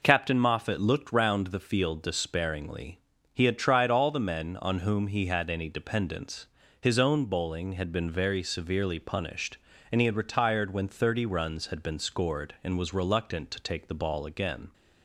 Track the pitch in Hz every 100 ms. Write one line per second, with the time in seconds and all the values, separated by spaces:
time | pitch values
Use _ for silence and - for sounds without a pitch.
0 | - 139 - 127 123 113 - 85 107 143
1 | - 117 110 101 95 95 - 101 87 80
2 | 87 - - 87 82 76 73 - - -
3 | _ _ _ - 123 113 - 127 123 120
4 | 147 147 98 82 82 92 95 95 95 104
5 | 101 101 92 90 82 82 80 76 - 110
6 | 90 - - - - _ _ _ 127 117
7 | 131 151 120 90 82 80 92 92 90 87
8 | 85 85 95 98 85 - 85 95 98 82
9 | - 95 85 - - - _ - - 117
10 | 117 107 104 - 117 110 101 98 98 -
11 | 117 117 117 90 80 80 - 76 82 78
12 | - - 87 73 73 - 87 90 85 95
13 | 90 110 - 85 71 - - 82 - 78
14 | 80 76 76 76 95 62 - _ _ _